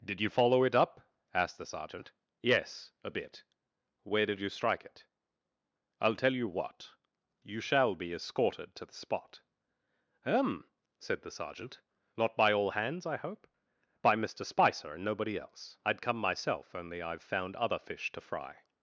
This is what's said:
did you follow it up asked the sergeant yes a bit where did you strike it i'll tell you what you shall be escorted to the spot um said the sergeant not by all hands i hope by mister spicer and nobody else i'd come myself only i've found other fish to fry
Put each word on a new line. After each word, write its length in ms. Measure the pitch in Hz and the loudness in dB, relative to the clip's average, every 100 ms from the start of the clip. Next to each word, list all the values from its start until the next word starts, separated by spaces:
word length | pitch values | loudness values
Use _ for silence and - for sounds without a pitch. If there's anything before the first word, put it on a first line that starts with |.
did 160 | 98 98 | -6 -2
you 100 | 107 | 0
follow 340 | - 120 127 | 4 6 6
it 100 | 131 | 6
up 280 | 123 165 - _ _ _ | 6 4 0 _ _ _
asked 280 | 90 85 - | 0 0 -2
the 80 | |
sergeant 480 | 80 82 78 92 - _ _ _ | -10 -8 -8 -10 -14 _ _ _
yes 520 | 117 113 - - - _ | 2 2 0 -14 -18 _
a 80 | 104 | -8
bit 320 | 104 - - _ _ _ _ _ _ | -8 -8 -16 _ _ _ _ _ _
where 220 | 98 104 | -2 0
did 140 | 104 101 | 2 0
you 100 | 98 | -4
strike 360 | - 117 92 | 0 0 0
it 220 | - - _ _ _ _ _ _ _ _ _ _ | -6 -20 _ _ _ _ _ _ _ _ _ _
i'll 160 | 107 | 0
tell 180 | 110 131 | 2 0
you 140 | 127 113 | 0 -2
what 460 | 87 - - - _ _ _ _ _ | -4 -6 -10 -20 _ _ _ _ _
you 160 | - 107 | -10 -8
shall 380 | - 143 123 87 | 2 4 4 0
be 160 | 87 | -6
escorted 640 | 85 - - 104 - 80 - | -6 -4 0 0 0 -14 -14
to 80 | |
the 80 | - | -16
spot 480 | - - 101 - - _ _ _ _ _ _ _ _ | -14 -6 -6 -6 -20 _ _ _ _ _ _ _ _
um 380 | 123 220 254 85 - _ _ _ | 0 2 2 -2 -8 _ _ _
said 240 | - 95 | -4 -4
the 120 | 85 | -4
sergeant 460 | - 76 71 120 - _ _ _ | -10 -10 -8 -12 -14 _ _ _
not 220 | - 113 - | -2 0 4
by 160 | 107 | 4
all 180 | 104 101 | 6 2
hands 340 | 107 113 175 | 0 -4 -4
i 120 | 170 143 | -6 -6
hope 320 | 160 214 _ _ _ _ _ _ | -6 -10 _ _ _ _ _ _
by 140 | 117 | 4
mister 300 | 110 110 - | 4 0 -4
spicer 480 | 101 - 151 - 78 | -4 4 4 4 -10
and 100 | 78 | -6
nobody 340 | 101 104 107 95 | -4 -2 -2 -4
else 420 | 67 - - - | -8 -16 -20 -6
i'd 160 | 107 98 | -4 -2
come 160 | 120 117 | -2 0
myself 600 | 98 90 - 82 - 90 | 0 0 -2 -4 -6 -10
only 260 | 85 87 | -8 -6
i've 200 | 82 85 | -6 -8
found 340 | - 98 92 98 | -4 -4 -4 -2
other 220 | 113 87 | -2 -2
fish 340 | - 78 - | -4 -8 -8
to 80 | - | -10
fry 380 | - 80 67 - _ _ | -8 -8 -8 -16 _ _